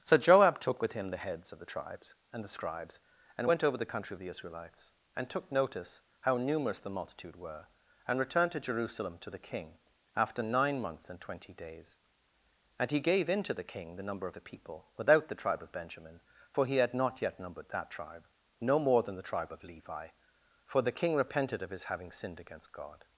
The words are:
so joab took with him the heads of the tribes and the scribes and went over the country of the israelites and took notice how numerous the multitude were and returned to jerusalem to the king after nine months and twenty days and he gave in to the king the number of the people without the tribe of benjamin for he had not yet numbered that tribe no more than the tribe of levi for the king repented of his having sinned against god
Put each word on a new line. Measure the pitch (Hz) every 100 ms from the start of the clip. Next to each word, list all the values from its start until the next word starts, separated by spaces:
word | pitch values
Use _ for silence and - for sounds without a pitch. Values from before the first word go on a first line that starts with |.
so | - 151
joab | 165 190 190 147
took | - -
with | 113
him | 113 95
the | 90
heads | 98 85 -
of | 80
the |
tribes | 85 - 73 92 - - _
and | 117
the | 101
scribes | - 87 82 82 - _ _ _ -
and | 120
went | 165
over | 151 123
the |
country | 113 113 -
of | 90
the | 90
israelites | 87 90 82 82 - - _ _ -
and | 127
took | 185 -
notice | 135 131 95 87 - _ _
how | 131 123
numerous | 127 156 127 98
the | 101
multitude | 98 87 - 87
were | 87 85 78 - _ _ _ -
and | 127
returned | 131 170 170
to | 143
jerusalem | - 113 113 - 95 85
to | -
the | 92
king | - 113 78 - _ _ _
after | - 110 -
nine | 110 123 143 139
months | 98 78 -
and | 90
twenty | - 90 -
days | 92 82 82 80 - _ _ _ _ _ _ _ -
and | 123
he | 147
gave | 156 190 160
in | 196
to | 185
the | 101
king | 90 107 82 90
the | 98
number | 98 90
of |
the | 85
people | - - - 80 - -
without | 110 151 156
the |
tribe | - 104 82
of | 80
benjamin | 87 85 - 80 82 _ - -
for | - 131
he | 135
had | 120
not | 127 131 -
yet | 101 -
numbered | 90 78 -
that | 98 82
tribe | - 78 82 - _ _ _
no | 117 147
more | 139 120
than | 101
the | 92
tribe | - 92 80
of | 80
levi | 85 82 80 78 80 _ _ _ _ _ -
for | 135
the | 123
king | - 170
repented | 151 127 147 139 104
of | 92
his | 92
having | - 87 87
sinned | - 101 82
against | 80 80 -
god | - 73 73 -